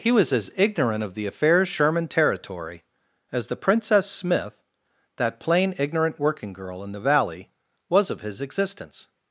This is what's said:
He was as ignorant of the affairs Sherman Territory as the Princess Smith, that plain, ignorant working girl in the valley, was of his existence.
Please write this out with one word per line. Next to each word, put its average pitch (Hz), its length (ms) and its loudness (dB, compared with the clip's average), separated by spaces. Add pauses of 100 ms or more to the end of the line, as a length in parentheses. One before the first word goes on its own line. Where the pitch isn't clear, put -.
He 233 100 2
was 208 220 4
as 110 220 0
ignorant 120 480 0
of 95 100 -6
the 104 140 -4
affairs 170 420 2
Sherman 165 380 0
Territory 90 760 -2 (500)
as 123 140 -2
the 123 100 -4
Princess 208 540 2
Smith, 120 480 -2 (600)
that 117 220 -2
plain, 185 380 2
ignorant 160 420 -2
working 147 340 -2
girl 92 300 -10
in 101 80 -10
the 101 80 -10
valley, 104 520 0 (360)
was 185 220 4
of 98 120 -4
his 107 200 -8
existence. - 680 -6 (220)